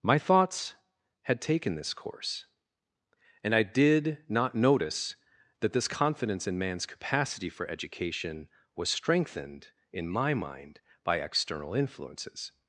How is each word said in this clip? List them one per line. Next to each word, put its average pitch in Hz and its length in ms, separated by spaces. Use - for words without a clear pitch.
My 123 140
thoughts 190 580
had 120 180
taken 156 340
this 76 180
course, - 520
and 107 100
I 110 80
did 147 560
not 120 280
notice 113 600
that 107 140
this 123 140
confidence 123 600
in 92 100
man's 92 300
capacity - 640
for 85 200
education 80 800
was - 140
strengthened 73 800
in 85 160
my 123 240
mind 71 480
by 85 140
external 76 560
influences. - 760